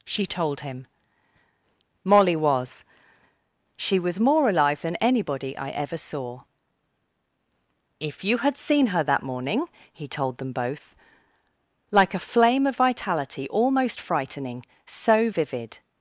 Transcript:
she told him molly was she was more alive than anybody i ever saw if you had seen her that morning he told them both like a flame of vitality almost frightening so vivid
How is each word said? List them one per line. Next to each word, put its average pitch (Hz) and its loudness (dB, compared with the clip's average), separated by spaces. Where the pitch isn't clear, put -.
she - -2
told 156 -2
him 131 -10
molly 190 6
was 139 0
she - 0
was 180 -2
more 277 4
alive 147 2
than 165 -4
anybody 156 0
i 139 -8
ever 147 -4
saw 127 -6
if 151 -8
you 220 0
had 269 0
seen 285 2
her 180 0
that 139 2
morning 139 -4
he 147 -12
told 131 -4
them 131 -8
both 123 -6
like 196 4
a 180 -4
flame 247 4
of 269 0
vitality 180 -2
almost 262 0
frightening 135 -4
so 226 2
vivid 139 -4